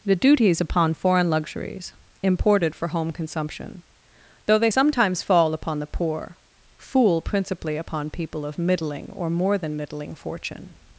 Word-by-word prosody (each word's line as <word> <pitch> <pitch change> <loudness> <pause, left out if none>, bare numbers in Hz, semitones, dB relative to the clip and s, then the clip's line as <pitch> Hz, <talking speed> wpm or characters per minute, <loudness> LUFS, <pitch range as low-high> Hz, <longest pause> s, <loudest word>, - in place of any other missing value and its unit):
The 195 -2 +3
duties 225 - +5
upon 165 -1 +2
foreign 180 0 +3
luxuries, 155 +4 -4 0.3
imported 185 -3 +3
for 170 - -4
home 165 -1 -2
consumption, 160 +3 -7 0.6
though 215 0 +7
they 225 +1 +3
sometimes 235 - +3
fall 170 -4 +4
upon 155 -1 -4
the 150 - -5
poor, 155 -1 -4 0.4
fool 215 -11 +3
principally 185 -6 -3
upon 155 -2 -5
people 155 -3 -6
of 150 +3 -8
middling 165 -5 -2
or 170 -3 -4
more 185 +4 +1
than 155 -5 -5
middling 150 0 -8
fortune. - - -9
170 Hz, 145 wpm, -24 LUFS, 155-190 Hz, 0.6 s, though